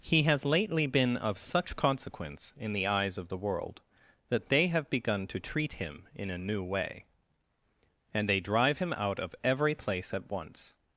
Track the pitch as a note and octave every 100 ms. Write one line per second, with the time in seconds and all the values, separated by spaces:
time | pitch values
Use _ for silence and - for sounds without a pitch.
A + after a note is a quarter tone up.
0 | - D#3+ D3+ C#3+ C#3 D#3+ G#3+ E3 D3 C3+
1 | B2 A#2+ A2 G2+ - F3 - - C#3 C3+
2 | - - D#2 D2 - - A2 G#2 F#2+ G2+
3 | G2 F#2 F2 F#2 G2+ F2 E2 - _ _
4 | - _ _ A#2 - C#3 F3 E3 C#3+ C3
5 | - G2+ F#2+ F#2+ - D3+ D3+ - E2 D2
6 | F#2 - G2 F2+ F#2 G#2+ F#2 F#2+ E2 -
7 | _ _ _ _ _ _ _ _ _ _
8 | _ G#2+ G#2 G2 F2+ G#2+ C3 D3 F3 D3
9 | G2+ F#2 E2+ - C3 C3 D3+ D3+ - F#2
10 | - G2+ - G2 E2+ - - _ _